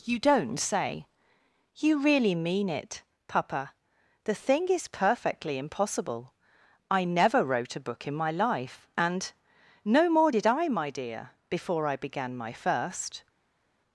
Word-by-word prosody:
"You 240 0 -1
don't 285 +5 +4
say - - -1 0.7
you 310 -1 +3
really 275 -10 +5
mean 180 +4 -1
it, - - -7 0.2
papa! - - -2 0.5
The 215 - -1
thing 280 - +1
is 365 -4 +1
perfectly 190 - 0
impossible. 145 - -4 0.6
I 190 -1 +3
never 215 +8 +5
wrote 125 -5 -2
a - - -6
book 120 -1 -9
in 145 - -4
my 160 +1 -1
life, 185 - -2
and" 175 +2 0 0.5
"No 295 +11 +6
more 320 -1 +6
did 215 -7 +1
I, 315 +9 +4
my 160 - -1
dear, 120 -4 -9 0.2
before 170 -3 -2
I 140 -2 -1
began 135 -3 -7
my 115 -1 -8
first." - - -3
185 Hz, 140 wpm, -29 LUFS, 145-240 Hz, 0.7 s, No